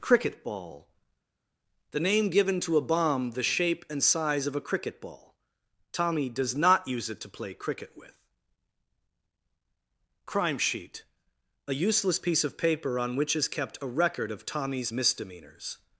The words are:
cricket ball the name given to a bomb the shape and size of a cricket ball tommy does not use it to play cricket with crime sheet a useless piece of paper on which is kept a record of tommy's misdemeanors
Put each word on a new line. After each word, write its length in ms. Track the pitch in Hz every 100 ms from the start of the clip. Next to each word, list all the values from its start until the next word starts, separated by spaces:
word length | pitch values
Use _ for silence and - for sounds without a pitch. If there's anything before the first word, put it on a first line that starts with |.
cricket 420 | - 240 - -
ball 460 | 120 101 87 73 - _ _ _ _ _ _ _ _ _ _
the 80 | 151
name 300 | 175 214 208
given 300 | 175 190 185
to 160 | 165 160
a 40 |
bomb 500 | 127 165 165 135 123
the 120 | 117
shape 420 | 117 - 175 170 -
and 140 | 147
size 420 | - 165 156 147
of 100 | 139
a 60 | 139
cricket 400 | - 190 120 -
ball 340 | 92 73 - _ _ _ _ _ _
tommy 360 | - 170 160 131
does 260 | 117 131
not 320 | 127 175 185 -
use 220 | 123 110
it 120 | 107
to 80 | -
play 240 | - 104
cricket 400 | 95 - 139 -
with 220 | - - _ _ _ _ _ _ _ _ _ _ _ _ _ _ _ _ _ _ _ _ _
crime 320 | - 202 175 143
sheet 480 | - 107 87 - - _ _ _ _ _ -
a 80 |
useless 440 | 139 190 208 196 165
piece 240 | 180 160
of 140 | 143 -
paper 420 | 165 156 139 123
on 160 | 123
which 200 | 127 147
is 120 | 160 -
kept 300 | - 131 -
a 60 | 131
record 440 | 127 170 - 107
of 140 | 104
tommy's 480 | - 151 135 131 120
misdemeanors 880 | 117 123 - 98 90 73 - - - _